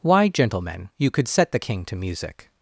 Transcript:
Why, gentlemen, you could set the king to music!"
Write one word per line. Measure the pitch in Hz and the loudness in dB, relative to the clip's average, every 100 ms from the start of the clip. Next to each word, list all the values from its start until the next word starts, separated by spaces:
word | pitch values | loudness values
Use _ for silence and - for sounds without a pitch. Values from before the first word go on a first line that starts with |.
Why, | 165 190 208 | 4 4 4
gentlemen, | 165 120 95 87 85 92 _ | 2 0 0 -6 -10 -14 _
you | 139 | 0
could | - 123 | 0 0
set | - 170 | 2 2
the | 123 | 0
king | - 98 87 | -4 -6 -6
to | 92 | -6
music!" | 92 82 82 - _ _ | -6 -6 -10 -12 _ _